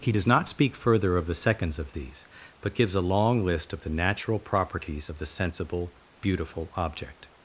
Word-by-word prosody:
He 120 - +1
does 105 -4 +2
not 120 +1 +6
speak 140 -5 +2
further 105 -6 +4
of 85 -2 -1
the 85 - -2
seconds 90 -6 +1
of 80 -3 -7
these, 70 -5 -11 0.4
but - - -3
gives 115 -6 +2
a 95 - +3
long 105 +4 +3
list 85 -4 -1
of - - -8
the - - -7
natural 100 +7 0
properties 85 -6 -3
of 80 - -10
the - - -7
sensible, 85 +1 -2 0.3
beautiful 85 -4 -3
object. - - -6
90 Hz, 195 wpm, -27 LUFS, 80-105 Hz, 0.4 s, not